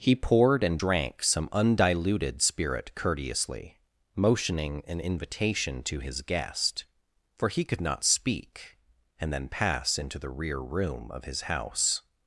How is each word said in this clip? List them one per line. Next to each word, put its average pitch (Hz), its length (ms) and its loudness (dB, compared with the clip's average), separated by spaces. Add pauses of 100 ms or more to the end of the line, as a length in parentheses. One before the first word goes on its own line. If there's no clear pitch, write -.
He 127 140 6
poured 123 480 6
and 85 160 2
drank 85 480 0
some - 260 0
undiluted 92 880 4
spirit - 540 -2
courteously - 840 -4 (360)
motioning 82 720 2
an 85 140 -4
invitation 87 840 -2
to 76 160 -6
his 67 240 -8
guest, - 640 -4 (500)
for 131 140 0
he 175 140 -2
could - 180 -4
not 76 220 -2
speak - 760 -2 (420)
and 78 140 -2
then 67 140 -4
pass 73 500 -2
into 69 220 -6
the 69 100 -8
rear 71 300 -4
room 65 500 -4
of 65 140 -10
his - 180 -6
house. - 640 -2 (220)